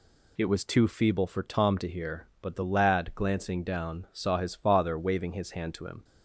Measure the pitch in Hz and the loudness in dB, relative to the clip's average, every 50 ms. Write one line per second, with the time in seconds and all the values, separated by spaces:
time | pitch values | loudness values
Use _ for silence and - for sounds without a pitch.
0 | _ - _ _ _ _ _ - 110 92 101 98 - - - 127 113 104 - - | _ -20 _ _ _ _ _ -2 0 0 0 0 -2 2 4 4 4 4 2 2
1 | 117 110 101 92 95 - - 98 95 - - - 107 101 98 95 - 87 87 90 | 2 2 4 2 -2 -2 -2 -8 -8 -2 0 2 4 4 4 2 -2 -4 -6 -6
2 | 82 80 78 80 - _ _ _ - 95 82 - 95 92 98 98 101 98 95 90 | -6 -6 -8 -8 -12 _ _ _ -10 -8 -6 -4 -4 0 2 4 6 6 4 4
3 | 87 - - - 104 98 98 95 - - 92 90 85 92 92 87 82 82 82 87 | 0 -4 -6 -2 -2 0 0 -2 -2 -4 -4 -4 -4 -4 -4 -4 -4 -6 -6 -8
4 | 92 - _ - - 98 92 87 92 87 - - - 107 101 95 85 82 82 80 | -12 -12 _ -6 -2 0 0 0 0 -4 -6 -2 2 4 4 4 4 2 -4 -2
5 | 82 95 95 90 90 87 90 98 87 - - 90 82 82 80 - 87 87 87 85 | 0 0 0 0 -2 -4 -6 -6 -8 -8 -8 -8 -6 -6 -8 -8 -12 -12 -12 -14
6 | - _ _ _ | -18 _ _ _